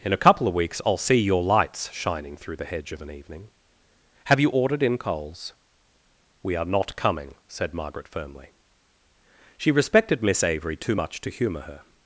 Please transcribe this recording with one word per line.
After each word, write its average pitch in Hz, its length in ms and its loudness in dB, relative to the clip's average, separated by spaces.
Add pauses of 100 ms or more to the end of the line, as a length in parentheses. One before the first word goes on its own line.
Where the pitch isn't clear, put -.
In 98 100 0
a 98 100 -2
couple 170 240 8
of 87 80 0
weeks 85 280 -2
I'll 101 140 2
see 117 300 2
your 92 160 2
lights 98 480 0
shining 76 440 -6
through 82 200 -12
the - 160 -10
hedge 80 200 -8
of - 120 -12
an 76 80 -14
evening. 80 380 -16 (760)
Have 135 140 4
you 143 100 2
ordered 135 320 0
in 123 160 2
coals?" 80 560 -8 (880)
"We 90 140 -2
are 82 100 -2
not 95 300 -2
coming," 76 400 -2 (140)
said 78 240 -6
Margaret 76 340 -8
firmly. 69 440 -12 (1040)
She 156 160 4
respected 143 500 4
Miss 101 180 4
Avery 80 360 0
too - 180 -2
much 82 300 -4
to - 80 -8
humour 92 300 -2
her. 73 200 -14 (240)